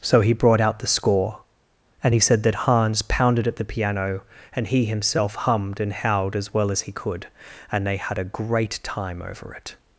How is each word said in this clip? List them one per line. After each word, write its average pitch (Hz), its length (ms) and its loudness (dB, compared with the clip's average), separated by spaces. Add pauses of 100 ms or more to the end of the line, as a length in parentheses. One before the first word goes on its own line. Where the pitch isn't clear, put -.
So 120 200 4
he 107 120 4
brought 113 260 4
out 107 200 0
the - 80 -6
score, 101 540 0 (600)
and 120 120 4
he 117 60 4
said 110 240 4
that 139 100 4 (120)
Hans 110 360 2
pounded 120 440 2
at 113 120 -2
the 110 60 -4
piano, 98 580 -2 (340)
and 113 120 -2
he 127 180 2
himself 107 500 -2
hummed 101 440 -2
and 104 120 -2
howled 98 440 0
as 98 180 -4
well 104 180 2
as 95 100 -2
he 98 100 -10
could, 95 360 -6 (440)
and 101 140 0
they 98 120 -2
had - 200 -6
a 95 60 -2
great 110 580 -2
time 90 400 -6
over - 320 -12
it. - 220 -16 (220)